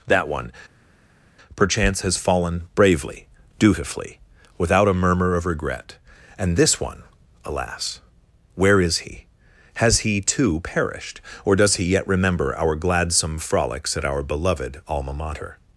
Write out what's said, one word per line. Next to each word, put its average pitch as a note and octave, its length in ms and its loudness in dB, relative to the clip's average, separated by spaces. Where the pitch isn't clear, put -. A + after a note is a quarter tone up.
That F#2 200 4
one, C2 240 -6
perchance, G2 460 2
has F#2 160 -2
fallen F2 460 0
bravely, F#2+ 520 4
dutifully, - 640 2
without G2 300 4
a F#2 60 2
murmur F2+ 400 2
of E2+ 120 -2
regret, D2 500 -6
and F2 180 0
this D3+ 240 2
one, - 220 -10
alas! - 560 -8
where G2 260 4
is E2+ 180 0
he? - 280 -14
Has A2+ 240 2
he, G#2 200 0
too, F#2+ 400 0
perished, - 600 -6
or F#2+ 120 4
does G2+ 200 4
he F#2+ 80 -2
yet F#2 220 0
remember F2+ 480 0
our D#2+ 200 0
gladsome F2 640 -2
frolics C#2 580 -2
at D2+ 80 -6
our C#2 180 -2
beloved D2+ 640 -4
Alma C#2 260 -6
Mater. D#2 460 -10